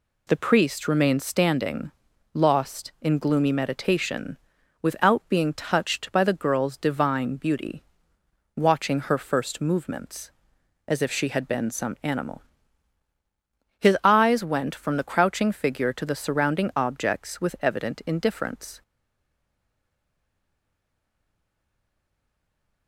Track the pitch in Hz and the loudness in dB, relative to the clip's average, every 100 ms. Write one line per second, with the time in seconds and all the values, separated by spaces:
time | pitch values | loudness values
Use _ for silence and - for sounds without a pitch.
0 | _ _ - 160 - 233 151 - - 151 | _ _ 0 0 4 4 4 0 0 2
1 | 143 135 - - 175 147 - 73 156 _ | 4 2 -2 0 2 2 -2 -6 -12 _
2 | _ _ _ 151 156 139 135 - - _ | _ _ _ 2 4 4 0 -12 -18 _
3 | 160 151 147 147 143 139 135 139 - 180 | -2 0 2 2 2 0 -4 -4 -2 -2
4 | - - - - _ _ _ _ 160 - | -2 -6 -8 -14 _ _ _ _ -4 2
5 | 190 233 _ 180 156 151 - 170 - - | 4 4 _ 0 0 -4 0 0 0 -6
6 | - 185 190 180 147 135 135 135 156 143 | -2 2 2 0 0 0 0 0 -2 2
7 | 147 135 127 135 156 147 - - _ _ | 0 2 -2 -4 -2 -2 -4 -12 _ _
8 | _ _ _ _ _ - 156 156 - 143 | _ _ _ _ _ 0 2 2 0 -4
9 | - 139 - 135 - - 147 180 - - | 0 -2 0 -2 -2 -4 -2 -2 -4 -10
10 | - - - _ _ _ _ _ - 147 | -10 -16 -16 _ _ _ _ _ -6 -2
11 | 135 - 143 135 131 - 113 - 117 - | -2 -2 -2 -2 -2 -4 -2 -4 -8 -6
12 | 151 131 - - _ _ _ _ _ _ | -4 -4 -6 -12 _ _ _ _ _ _
13 | _ _ _ _ _ _ _ _ 196 190 | _ _ _ _ _ _ _ _ 4 6
14 | 196 214 226 240 170 147 135 - - 143 | 6 6 6 2 0 -2 -2 -6 -4 -2
15 | - - 185 - 214 202 143 131 123 127 | 0 2 2 2 -2 0 -4 0 -2 -2
16 | 151 143 - 143 147 156 196 - 123 139 | -6 -4 -2 0 2 0 -2 0 -2 -2
17 | 110 - - - 175 - 139 101 110 - | -2 -2 -8 -6 -6 -2 -4 -2 -6 -8
18 | - 165 220 - - - - - _ _ | -6 -2 -2 -4 -8 -8 -16 -20 _ _
19 | _ _ _ _ _ _ _ _ _ _ | _ _ _ _ _ _ _ _ _ _
20 | _ _ _ _ _ _ _ _ _ _ | _ _ _ _ _ _ _ _ _ _
21 | _ _ _ _ _ _ _ _ _ _ | _ _ _ _ _ _ _ _ _ _
22 | _ _ _ _ _ _ _ _ | _ _ _ _ _ _ _ _